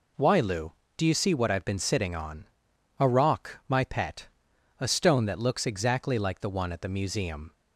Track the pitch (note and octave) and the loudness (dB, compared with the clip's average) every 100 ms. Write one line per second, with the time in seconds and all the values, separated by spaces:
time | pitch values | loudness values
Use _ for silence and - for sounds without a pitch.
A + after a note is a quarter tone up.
0 | _ - C#3+ G3 G#2 E2+ D#2+ _ _ - | _ 0 4 4 2 -2 -6 _ _ 0
1 | D#3+ D#3 G3+ D3 A2+ G2 - G2 - C#3+ | 0 2 0 2 2 0 -2 -4 0 0
2 | F#2+ E2+ D#2 D#2 - _ _ _ _ _ | 0 -4 -8 -12 -16 _ _ _ _ _
3 | C3+ B2 D3+ C3 - - - C3 B2+ - | 4 4 4 2 -4 -18 -2 -2 0 -4
4 | E2 - - _ _ _ _ _ B2+ - | -6 -8 -20 _ _ _ _ _ -4 2
5 | F#3 C3+ G#2+ F2+ A#2+ - C3+ G2 A#2+ B2+ | 4 4 2 0 -2 -2 -6 -2 0 0
6 | - A#2+ G2+ F#2 G#2 F#2+ F2+ F2 F#2+ G2 | 0 0 0 -2 -6 -4 -4 -6 -6 -4
7 | G2 G#2+ F2+ D2+ D#2 _ _ | -2 -4 -4 -6 -12 _ _